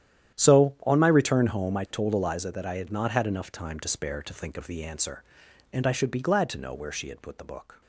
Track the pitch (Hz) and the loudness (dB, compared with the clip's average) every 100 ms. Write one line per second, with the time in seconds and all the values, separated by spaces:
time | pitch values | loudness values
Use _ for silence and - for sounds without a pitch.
0 | _ _ _ - - 139 139 - - 147 | _ _ _ 2 8 8 6 0 0 4
1 | 165 156 - 131 117 101 92 98 98 - | 6 6 6 2 2 0 -2 -2 -4 -2
2 | 107 104 87 87 95 92 90 92 87 104 | 0 0 0 -2 -6 -6 -6 -6 -6 -2
3 | 113 117 110 92 - - 82 78 - - | 0 2 2 -2 -6 -10 -8 -8 -6 -6
4 | 76 71 - - 82 78 82 82 80 78 | -4 -6 -8 -10 -8 -8 -10 -8 -8 -6
5 | - 69 _ - - - _ 127 127 127 | -6 -8 _ -20 -20 -20 _ -2 -2 0
6 | 131 127 147 202 160 71 65 67 73 - | -2 -2 0 0 0 -4 -10 -8 -8 -8
7 | 71 60 - - - 67 - - | -10 -12 -16 -16 -14 -16 -16 -20